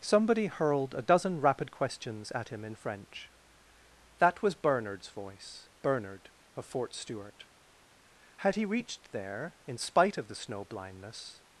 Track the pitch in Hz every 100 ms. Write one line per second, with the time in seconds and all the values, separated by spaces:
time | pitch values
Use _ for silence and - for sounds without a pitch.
0 | - 214 220 226 202 - 156 143 135 135
1 | - 175 190 170 139 131 135 - 131 -
2 | 127 107 107 123 110 113 107 110 120 101
3 | 98 - - - - - - - - -
4 | - - 175 175 208 - 156 127 107 98
5 | - - 98 98 - - - - 139 131
6 | 101 98 - - - - - 131 117 -
7 | - 110 104 - - - - - - -
8 | - - - - 196 196 208 226 - -
9 | - 113 95 101 165 - - 120 - 190
10 | 190 139 107 104 - 101 98 107 92 95
11 | 101 - - - - -